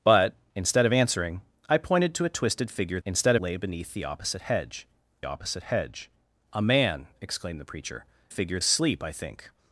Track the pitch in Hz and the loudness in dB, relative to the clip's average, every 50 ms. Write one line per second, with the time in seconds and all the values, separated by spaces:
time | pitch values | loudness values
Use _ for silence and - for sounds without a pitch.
0 | _ 110 113 98 92 - - _ _ _ _ 101 90 - - 123 120 113 123 127 | _ 8 8 8 6 4 0 _ _ _ _ -4 -2 2 4 4 4 6 6 4
1 | 127 113 - 92 87 85 82 92 - _ _ _ _ - 151 156 - - 185 180 | 4 2 2 -2 -2 -4 -6 -8 -12 _ _ _ _ 0 0 0 2 2 2 2
2 | 180 175 160 - 175 170 - - 127 110 - - 127 110 - - 98 85 90 90 | 2 2 0 -2 -2 -2 -2 0 0 0 0 -2 -4 -6 -2 -4 -2 -2 -2 -4
3 | - 98 90 - - 123 120 113 92 87 87 92 101 95 87 82 85 - - 104 | -4 -2 -4 2 4 4 4 4 2 -2 -4 -4 -4 -6 -6 -8 -8 -8 -8 -8
4 | 80 69 73 - - - - 95 - - 123 95 69 60 - - - _ _ _ | -6 -6 -8 -6 -6 -6 -6 -6 -4 -2 -2 -2 -2 -6 -14 -18 -18 _ _ _
5 | _ _ _ _ - 67 69 - - - - 92 - - 123 104 76 60 55 - | _ _ _ _ -8 -8 -8 -8 -8 -8 -8 -8 -4 -2 -2 -2 -2 -4 -10 -18
6 | - _ _ _ _ _ _ _ _ _ - 107 104 110 127 139 131 101 80 67 | -18 _ _ _ _ _ _ _ _ _ -4 0 2 4 4 4 4 2 0 -4
7 | 67 - _ _ - - - - - 90 82 76 71 - - 78 71 - - 60 | -10 -16 _ _ -10 -10 -10 -8 -6 -8 -8 -8 -10 -12 -12 -12 -10 -10 -12 -12
8 | - _ _ _ _ _ - - 95 85 90 92 - - - - 160 160 98 - | -16 _ _ _ _ _ -6 -4 -4 -2 -2 -2 0 0 2 2 2 0 0 -2
9 | - 80 80 - 85 71 53 - - - _ _ _ _ | -6 -10 -8 -8 -10 -10 -12 -14 -20 -20 _ _ _ _